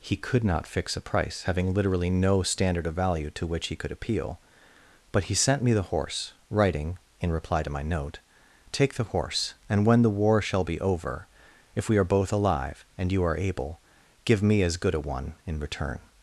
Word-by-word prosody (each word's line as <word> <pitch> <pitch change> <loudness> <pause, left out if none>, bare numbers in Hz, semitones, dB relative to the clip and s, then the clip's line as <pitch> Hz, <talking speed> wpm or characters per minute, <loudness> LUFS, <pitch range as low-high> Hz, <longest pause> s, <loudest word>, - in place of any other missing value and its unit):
He - - -2
could 125 -2 0
not 90 -8 +1
fix - - -3
a - - -6
price, - - -2
having 95 0 0
literally 95 -3 +1
no 95 +1 +3
standard 90 -2 +1
of 80 - -5
value 90 -5 -1
to 85 - -6
which 85 0 -3
he - - -6
could - - -8
appeal, - - -4 0.7
but - - +1
he - - -3
sent 135 +9 +5
me 120 -1 +4
the 105 -5 0
horse, - - -3 0.2
writing, 90 -5 +1 0.2
in 85 -2 -1
reply 80 0 -1
to 70 - -7
my 70 -1 -5
note, 75 -2 -5 0.5
"Take 140 -1 +3
the 120 -7 -4
horse, - - -1
and 105 -1 +3
when 115 +1 +8
the 110 -3 +4
war 105 +1 +5
shall 100 -1 0
be 85 -3 -4
over, 95 -4 -2 0.5
if - - -3
we 110 - +5
are 100 -3 +4
both 100 0 +2
alive 100 -3 0
and 90 -2 -2
you 95 -2 +2
are 80 -2 +1
able, 85 -3 -4 0.4
give 115 -4 +4
me 105 -1 +5
as 85 0 +1
good 95 -2 0
a 80 - -1
one 70 +2 -7
in 80 -4 -6
return. 75 - -6
95 Hz, 205 wpm, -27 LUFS, 85-105 Hz, 0.7 s, when